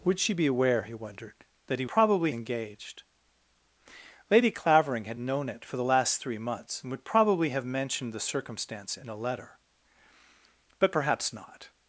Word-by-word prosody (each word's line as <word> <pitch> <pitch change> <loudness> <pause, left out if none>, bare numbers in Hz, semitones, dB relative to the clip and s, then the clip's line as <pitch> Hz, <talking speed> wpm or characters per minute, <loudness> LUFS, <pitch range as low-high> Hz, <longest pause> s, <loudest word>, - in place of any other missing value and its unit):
Would 185 0 +1
she 215 +2 +3
be 170 -5 +1
aware, 130 -4 +2
he 110 +3 -13
wondered, 110 -3 -14 0.2
that 130 - -2
he 130 - -2
probably 200 - +4
engaged? 115 -3 -8 1.3
Lady 230 +2 +7
Clavering 155 - +3
had 115 +3 -9
known 135 +3 -3
it 115 - -12
for - - -8
the 125 - -2
last 130 -1 +3
three 120 -5 -5
months, 115 +1 -6
and 130 - -10
would 135 - -9
probably 200 -8 +4
have 135 -1 -4
mentioned 130 -2 -3
the 110 - -8
circumstance 110 -5 -5
in 130 - -17
a 110 - -9
letter. 125 +3 -7 1.2
But - - +4
perhaps - - 0
not. - - -17
130 Hz, 165 wpm, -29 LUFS, 115-155 Hz, 1.3 s, Lady